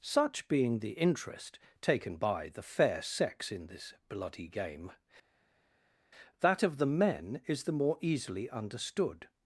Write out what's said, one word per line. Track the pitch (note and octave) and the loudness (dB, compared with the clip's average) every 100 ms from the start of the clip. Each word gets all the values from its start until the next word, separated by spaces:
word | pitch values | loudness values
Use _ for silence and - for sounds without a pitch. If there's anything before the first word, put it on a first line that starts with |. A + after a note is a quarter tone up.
Such | - C#4+ D4 - - | 4 4 4 -2 0
being | D3 B2 A2+ | 2 4 2
the | G#2+ | -4
interest | - E3+ D#3 - - - - - _ | 2 2 2 -4 -12 -14 -18 -20 _
taken | - C3 G#2 E2 | 2 2 -2 -2
by | G#2+ F2+ D#2 | 0 0 -6
the | G#2+ | -12
fair | - - C#3 D#2+ | -6 4 4 4
sex | - - D#3+ - - | -6 -2 -2 -2 -8
in | G2 E2 | -8 -10
this | F2 - - _ | -14 -16 -18 _
bloody | G2+ F2+ - E2 | -8 -6 -8 -8
game, | G#2 F2+ D2+ F2+ - _ - _ _ _ _ _ _ _ _ _ - - _ | -6 -6 -6 -14 -16 _ -20 _ _ _ _ _ _ _ _ _ -20 -20 _
that | E3+ F#3+ | 4 4
of | G3 C#3+ | 0 2
the | C#3 | 2
men | D#3 G3+ D#2+ F2 B2 - | 4 2 2 -6 -8 -4
is | D3 | -2
the | - | -2
more | D#3 C#3+ D#3+ | 2 2 2
easily | E3+ C#3+ - F#2+ A#2 | 0 -2 -2 -8 -6
understood. | A#2+ G#2 A#2 - - D#3 E2 - _ | -6 -6 -8 -6 -2 -2 -2 -20 _